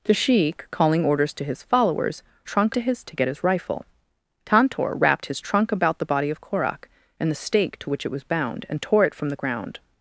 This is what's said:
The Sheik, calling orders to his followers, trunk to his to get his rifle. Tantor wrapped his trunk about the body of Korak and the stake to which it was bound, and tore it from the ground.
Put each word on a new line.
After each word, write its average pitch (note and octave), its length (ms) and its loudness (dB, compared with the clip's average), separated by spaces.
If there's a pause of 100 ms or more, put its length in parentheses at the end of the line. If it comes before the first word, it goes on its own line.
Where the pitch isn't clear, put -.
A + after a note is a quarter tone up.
The G#3+ 80 4
Sheik, G3 580 2
calling D#3+ 340 2
orders D3 280 0
to - 100 -10
his C#3 200 -8
followers, - 600 0 (200)
trunk G#3+ 320 0
to A#3+ 80 -2
his A#3+ 260 -4
to - 80 -16
get B2+ 140 0
his C3+ 160 -6
rifle. F3+ 420 -2 (580)
Tantor - 520 2
wrapped D3 320 2
his C#3 120 -8
trunk G#3 320 0
about F3+ 280 0
the D#3+ 60 -2
body C#3+ 240 -2
of D3+ 120 -8
Korak - 480 -4 (300)
and E3 100 0
the D3 60 -2
stake - 440 -2
to - 100 -10
which C#3+ 140 -4
it - 80 -4
was C#3 120 -6
bound, D#3 440 -4
and D3+ 140 -4
tore G#3+ 220 4
it D#3 100 0
from D3 160 -4
the C#3+ 60 -4
ground. A#2 420 -6 (220)